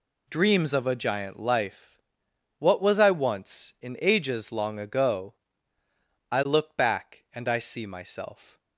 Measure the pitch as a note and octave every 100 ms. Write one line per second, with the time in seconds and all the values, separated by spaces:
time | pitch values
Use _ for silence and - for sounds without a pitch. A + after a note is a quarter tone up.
0 | _ _ _ D#3 G#3 G3 D#3 C#3 B2 B2+
1 | A#2+ G#2 G2 - A2+ A#2+ G2 - - _
2 | _ _ _ _ _ _ D#3 G3+ G3+ G#3
3 | G#3 F3 C3 G2+ - - - _ B2 B2
4 | F3 G#3+ C3+ A#2 - A2 G#2+ G#2+ G#2 C3
5 | C3+ G2 G2 _ _ _ _ _ _ _
6 | _ _ _ B2+ C#3 D3+ D3+ - A#2+ G2
7 | - - _ A#2+ A#2+ A#2+ - A#2+ G#2 F2+
8 | F2 - - - - _ _